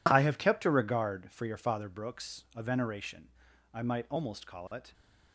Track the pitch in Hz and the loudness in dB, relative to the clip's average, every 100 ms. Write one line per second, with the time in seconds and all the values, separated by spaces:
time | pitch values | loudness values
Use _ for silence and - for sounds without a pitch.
0 | - 135 147 139 190 220 180 139 107 120 | 6 6 6 4 4 4 4 4 2 0
1 | 107 95 98 - 117 107 123 107 104 92 | 0 -4 -10 -6 -6 -2 -2 -2 -4 -8
2 | 110 - - - _ 120 113 127 120 101 | -8 -8 -12 -14 _ -8 -2 0 0 -4
3 | - 82 - _ - _ _ 113 120 120 | -10 -12 -20 _ -20 _ _ -4 -2 -2
4 | - 151 180 156 - 90 90 123 - _ | -2 -4 -4 -8 -12 -14 -12 -12 -14 _
5 | _ _ _ | _ _ _